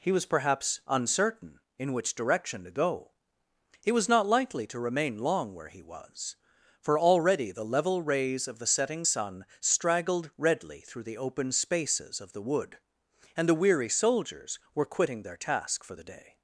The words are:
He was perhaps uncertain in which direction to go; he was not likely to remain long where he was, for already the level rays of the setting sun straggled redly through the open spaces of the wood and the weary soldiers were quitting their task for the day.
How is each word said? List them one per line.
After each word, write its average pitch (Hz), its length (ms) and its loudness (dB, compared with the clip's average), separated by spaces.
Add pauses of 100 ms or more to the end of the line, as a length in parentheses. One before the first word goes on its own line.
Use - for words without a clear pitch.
He 180 100 0
was 180 140 2
perhaps 139 600 0
uncertain 127 720 0 (180)
in 135 160 -4
which 123 220 -4
direction 123 480 -2
to 87 80 -14
go; 143 400 -2 (720)
he 208 80 2
was 233 180 2
not 233 160 6
likely 214 400 2
to 120 140 -10
remain 120 400 0
long 139 340 0
where 80 140 -14
he 85 160 -18
was, - 520 -12 (460)
for 151 160 2
already 170 540 4
the 110 180 -8
level 165 320 2
rays 135 460 0
of 117 100 -12
the 117 80 -10
setting 151 400 0
sun 101 420 -2 (140)
straggled 170 800 0
redly 151 440 0
through - 240 -14
the 113 120 -8
open 131 340 -4
spaces 143 720 -2
of 98 120 -18
the 104 100 -10
wood 120 340 -2 (580)
and 165 140 2
the 160 120 4
weary 165 280 4
soldiers 214 680 0 (160)
were 147 100 2
quitting 135 380 -2
their 90 140 -12
task - 460 -4
for - 120 -14
the 80 100 -16
day. - 300 -20 (100)